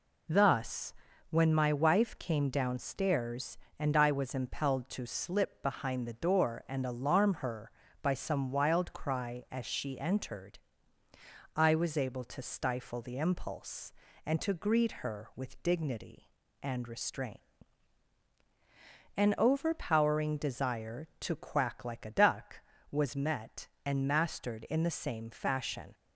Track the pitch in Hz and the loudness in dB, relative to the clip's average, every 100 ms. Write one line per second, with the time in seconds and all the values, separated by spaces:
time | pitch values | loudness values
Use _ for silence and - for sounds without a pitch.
0 | _ _ - 165 202 117 113 - - - | _ _ 0 6 6 6 0 -8 -10 -14
1 | - - - 160 160 156 151 147 156 180 | -20 -20 0 4 6 4 4 4 4 4
2 | 233 - - 151 143 139 127 127 - - | 2 -2 -2 0 2 2 0 -2 -6 -2
3 | 190 147 117 120 - - - - 151 151 | 2 2 0 -6 -8 -12 -18 -2 2 6
4 | 151 139 135 135 127 - 147 135 123 - | 4 4 -2 -2 -4 0 0 0 -2 -8
5 | 123 - - 196 196 _ 139 - 135 127 | -6 -8 -4 0 0 _ -6 -4 -4 -2
6 | 117 113 170 190 127 117 - 135 127 120 | -4 -2 2 4 2 -2 -6 -2 -2 -2
7 | 139 180 208 175 127 113 - _ - - | 2 4 4 2 -2 -6 -12 _ -20 -4
8 | 139 135 - 143 131 135 147 170 175 - | -2 -2 0 0 0 2 2 2 0 -4
9 | 147 131 120 123 - 135 - - 139 135 | -2 -2 -4 -8 -8 -8 -6 -6 -6 -4
10 | 151 202 - 101 98 - _ _ _ _ | 0 0 -2 -10 -12 -20 _ _ _ _
11 | _ - - - - - 160 160 170 151 | _ -20 -20 -20 -8 2 4 4 2 0
12 | 131 127 123 - - - 135 127 - 123 | -2 -4 -8 -10 -10 -2 -2 -2 -4 -8
13 | 120 127 165 180 - 85 - - - - | -6 -2 0 0 -2 -6 -10 -14 -14 -18
14 | - - - 160 - 180 208 226 233 - | -20 -12 -4 -2 0 -2 2 2 2 -2
15 | 120 104 101 - 131 - 170 175 151 113 | -6 -6 -10 -8 -10 -2 0 2 0 -4
16 | 101 - _ _ _ _ 139 127 120 113 | -8 -16 _ _ _ _ -4 -4 -4 -8
17 | - - 123 - _ _ - _ _ _ | -8 -6 -6 -8 _ _ -20 _ _ _
18 | _ _ _ _ _ _ _ - - - | _ _ _ _ _ _ _ -20 -20 -20
19 | - - 208 - 233 277 320 330 - 156 | -12 2 2 6 4 4 0 -2 2 4
20 | 151 151 151 151 147 123 131 117 110 120 | 4 2 0 0 -2 -2 -2 -2 -6 -8
21 | 160 _ - 143 - 147 123 - 120 113 | -12 _ -6 -6 -2 0 0 -4 -8 -8
22 | 110 117 202 107 - - _ _ - 143 | -4 4 4 4 -10 -20 _ _ -4 0
23 | 143 139 143 131 113 - - _ 143 139 | 0 0 -2 -2 -6 -14 -16 _ -2 0
24 | 135 147 160 - 123 113 123 160 170 - | 2 2 0 -4 -6 -8 -2 0 0 -2
25 | 143 113 113 - 196 131 - - 80 - | -6 -6 -8 -6 -4 -2 -4 -8 -12 -18
26 | _ | _